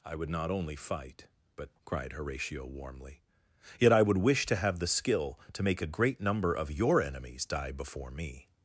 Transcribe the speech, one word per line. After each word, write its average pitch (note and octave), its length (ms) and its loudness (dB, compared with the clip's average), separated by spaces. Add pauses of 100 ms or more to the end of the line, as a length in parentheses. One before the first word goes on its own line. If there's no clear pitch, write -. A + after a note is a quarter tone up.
I E2 120 -8
would D#2 140 -4
not E2 200 -2
only E2+ 260 -2
fight, C2+ 520 -10 (280)
but - 300 -12
cried C2+ 280 -6
Horatio C#2 540 -6
warmly; C2+ 560 -12 (560)
yet A#2 140 10
I A2 100 8
would G2+ 160 6
wish C3 280 4
to A2 100 2
have F#2 220 0
the F2 80 0
skill D#2 540 -2 (140)
to - 80 -4
make F#2+ 180 2
a D#2+ 60 0
great A2+ 340 0
number G2+ 320 2
of D2+ 180 -2
your A#2 300 4
enemies C2 460 -6
die C#2 260 -6
before C2+ 380 -10
me. C2 400 -10 (140)